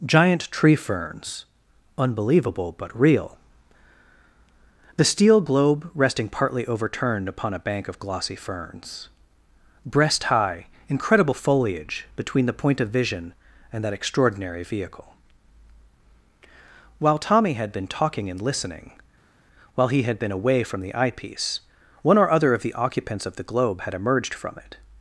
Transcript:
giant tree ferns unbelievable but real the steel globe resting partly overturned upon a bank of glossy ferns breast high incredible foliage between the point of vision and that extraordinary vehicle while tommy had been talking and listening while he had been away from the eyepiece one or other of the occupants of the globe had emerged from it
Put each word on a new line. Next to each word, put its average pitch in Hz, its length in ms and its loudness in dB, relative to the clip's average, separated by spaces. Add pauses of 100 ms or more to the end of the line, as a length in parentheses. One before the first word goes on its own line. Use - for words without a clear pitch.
giant 165 460 4
tree 156 260 6
ferns 82 680 -8 (500)
unbelievable 113 800 0
but - 240 -12
real 131 380 4 (1600)
the 156 80 4
steel 214 360 6
globe 147 520 2
resting 135 340 0
partly 127 380 -2
overturned 110 640 -2
upon 101 240 -6
a 90 60 -6
bank 101 280 -6
of 92 120 -12
glossy 98 360 -6
ferns - 760 -12 (760)
breast 147 400 2
high 98 400 0 (240)
incredible 147 460 2
foliage 110 800 -2
between - 320 0
the 117 60 -2
point 139 280 0
of 110 80 0
vision 110 460 -4 (360)
and 110 120 -6
that 104 100 -2
extraordinary 98 720 -2
vehicle - 500 -8 (1800)
while 151 220 2
tommy 208 340 2
had 107 180 -4
been 95 160 -6
talking 151 400 -2
and 92 140 -8
listening 101 520 -6 (800)
while 127 140 2
he 131 160 2
had 113 140 -2
been 101 140 -2
away 117 320 2
from 101 160 -8
the 92 160 -10
eyepiece - 640 -4 (420)
one 170 140 6
or 190 140 6
other 156 240 4
of 113 80 -2
the 123 100 -4
occupants 120 540 -4
of 90 100 -8
the 95 80 -10
globe 107 380 -2
had 95 120 -6
emerged 113 400 -2
from - 320 -12
it - 120 -20 (240)